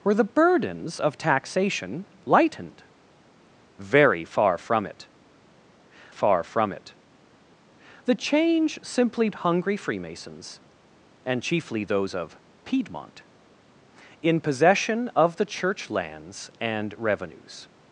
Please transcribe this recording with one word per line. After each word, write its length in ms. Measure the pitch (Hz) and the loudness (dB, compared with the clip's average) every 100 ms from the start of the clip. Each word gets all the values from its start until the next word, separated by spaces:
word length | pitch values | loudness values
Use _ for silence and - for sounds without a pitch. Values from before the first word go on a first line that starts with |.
Were 100 | 190 | 2
the 160 | 208 214 | 2 2
burdens 680 | - 339 349 113 85 104 - | 4 4 4 0 -6 -10 -2
of 200 | 147 - | -4 -2
taxation 880 | 160 135 - 185 196 - 92 131 202 _ | 0 0 0 -2 -2 -4 -8 -10 -12 _
lightened? 600 | - 190 320 - 85 - - _ _ _ _ _ _ _ _ - | 2 4 4 -2 -16 -18 -20 _ _ _ _ _ _ _ _ -20
Very 460 | 98 131 139 87 | 2 6 6 4
far 340 | 80 - 101 87 | -2 2 2 2
from 280 | - 113 90 | 0 -2 -2
it 240 | - - _ _ _ _ _ _ _ _ - - | -12 -20 _ _ _ _ _ _ _ _ -20 -20
far 340 | - 113 90 | -2 2 2
from 280 | - 117 104 | 0 -2 -2
it. 240 | 85 - - _ _ _ _ _ _ _ _ - - | -4 -16 -20 _ _ _ _ _ _ _ _ -20 -8
The 120 | - 247 | -2 -2
change 640 | - 294 330 330 311 - | 2 2 4 2 0 -2
simply 460 | - - 240 233 220 | -4 0 0 2 -2
hungry 420 | - 175 175 180 202 | 0 0 2 0 -4
Freemasons, 840 | - 104 85 82 - 78 - - - _ _ _ _ _ | -4 -6 -8 -12 -14 -16 -18 -20 -20 _ _ _ _ _
and 160 | 127 127 | -4 -4
chiefly 440 | - 170 - 113 | -2 -4 -2 -6
those 300 | 101 101 98 | 0 0 0
of 220 | 92 82 - _ _ | -4 -8 -12 _ _
Piedmont, 580 | - 262 220 78 58 - - _ _ _ _ _ _ - - - | -4 -4 -2 -12 -14 -20 -20 _ _ _ _ _ _ -20 -20 -2
in 200 | 165 165 | 0 2
possession 680 | 156 127 160 196 - 226 247 | 0 4 4 4 0 -4 -2
of 220 | - 170 165 | 2 2 0
the 80 | |
Church 440 | 208 - 185 202 - | -6 -2 -4 -4 -4
lands 640 | 104 82 78 80 101 - _ | -6 -6 -12 -16 -16 -18 _
and 360 | 113 107 107 101 | -4 -4 -6 -4
revenues. 720 | 113 98 85 73 - - - _ _ | -2 -2 -4 -14 -20 -20 -20 _ _